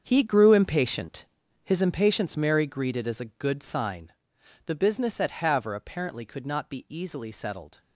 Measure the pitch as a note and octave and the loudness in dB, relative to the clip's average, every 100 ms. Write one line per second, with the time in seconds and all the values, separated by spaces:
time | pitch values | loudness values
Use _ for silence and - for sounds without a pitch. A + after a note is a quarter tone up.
0 | - B3+ A3+ G#3 G#3+ G#3 F#3+ D#3 B2+ - | 2 2 4 6 8 8 6 0 0 -4
1 | E2 - - _ _ _ - F3+ F#3 E3+ | -8 -12 -20 _ _ _ -4 0 0 2
2 | G#3 G#3 F3+ D3 D3+ D#3 D3+ C3+ C3 B2 | 2 2 -2 -2 2 2 0 -2 -4 -2
3 | A2+ A2 A#2 _ C#3 C#3+ - D3 A2 F2+ | -4 -6 -10 _ -4 -4 -6 -4 -4 -6
4 | E2 _ _ _ _ _ - D3+ G3+ G#3+ | -16 _ _ _ _ _ -8 0 0 0
5 | A#3+ - E3 - D#3+ C#3 A2 G#2 - - | -4 -2 -6 -2 0 0 -2 -8 -8 -8
6 | F3+ A#2 A#2 C3+ B2+ D3 - C3 - D#3+ | -8 -10 -12 -10 -6 -6 -6 -12 -10 -10
7 | F3+ C#3+ A2+ - G#2+ F#2+ D2+ - _ | -8 -8 -10 -8 -8 -8 -12 -20 _